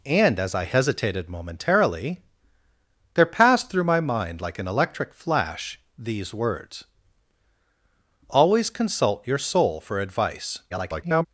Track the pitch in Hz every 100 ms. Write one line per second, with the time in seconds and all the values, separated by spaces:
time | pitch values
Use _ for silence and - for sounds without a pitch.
0 | - 170 208 92 92 95 90 131 131 -
1 | 110 92 85 87 85 85 - 196 160 82
2 | 127 180 _ _ _ _ _ _ _ _
3 | _ - 165 - 233 247 - 185 170 165
4 | 156 117 85 85 87 - 92 107 160 -
5 | 147 _ - 151 80 80 - - _ -
6 | 117 107 92 107 117 90 - - - _
7 | _ _ _ _ _ _ _ _ _ _
8 | _ _ _ 135 160 220 214 - 220 -
9 | 110 101 - 139 - 185 120 78 - 101
10 | 98 - 98 - - - _ 101 92 -
11 | 120 160 160